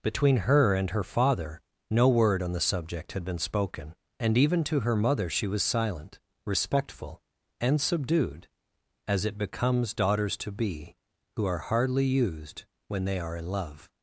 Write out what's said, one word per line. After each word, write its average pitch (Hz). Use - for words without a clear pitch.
Between 135
her 117
and 95
her 101
father 98
no 117
word 110
on 90
the 87
subject 82
had 90
been 90
spoken, 82
and 113
even 156
to 147
her 113
mother 107
she -
was 98
silent, 104
respectful, 98
and 143
subdued, 131
as 98
it 104
becomes 123
daughters 104
to -
be 95
who 104
are 90
hardly 127
used 107
when 95
they 95
are 85
in 85
love. 85